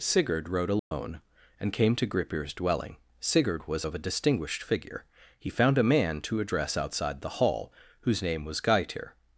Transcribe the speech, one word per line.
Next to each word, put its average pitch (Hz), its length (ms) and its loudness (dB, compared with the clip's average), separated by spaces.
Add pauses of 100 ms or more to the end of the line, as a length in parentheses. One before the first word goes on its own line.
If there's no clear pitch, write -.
Sigurd 85 480 0
rode 90 220 0
alone, 80 500 -4 (380)
and 104 120 -2
came 117 240 4
to 120 120 -2
Gripir's 76 480 -4
dwelling. 85 420 -2 (220)
Sigurd 98 480 0
was 78 180 -2
of 78 100 -4
a 78 120 -8
distinguished 92 580 0
figure. - 400 -4 (340)
He - 120 -6
found 131 280 4
a 123 60 4
man 104 380 4
to - 180 -2
address 90 380 -2
outside 73 420 -2
the - 180 -8
hall, 65 360 0 (280)
whose 110 220 0
name 80 220 -2
was 78 160 -6
Geitir. - 540 0 (220)